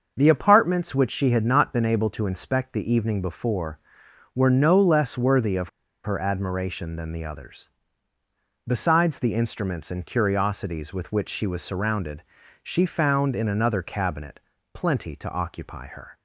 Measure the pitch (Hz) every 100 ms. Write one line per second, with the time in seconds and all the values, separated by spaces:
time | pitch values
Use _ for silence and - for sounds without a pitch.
0 | _ - 147 147 - 208 175 180 170 135
1 | 127 - 135 120 110 135 - 120 113 113
2 | 107 - 101 92 - 131 - 110 90 117
3 | 110 104 90 - 120 101 80 78 _ -
4 | - - _ 123 131 127 147 190 196 151
5 | 135 - 127 135 110 92 90 _ _ _
6 | - 101 98 95 95 92 92 - 85 82
7 | 80 82 80 73 64 - - _ _ _
8 | _ _ _ _ _ _ - 120 170 165
9 | 170 - 120 101 117 - 98 85 - 90
10 | 87 123 104 98 101 101 87 82 76 95
11 | - 104 - - 101 90 - 95 107 107
12 | 80 76 _ _ - _ - - 185 -
13 | 147 139 139 117 110 104 117 104 - 104
14 | 92 76 73 - _ _ _ - 175 139
15 | 82 71 - 90 87 - 76 67 65 -
16 | - -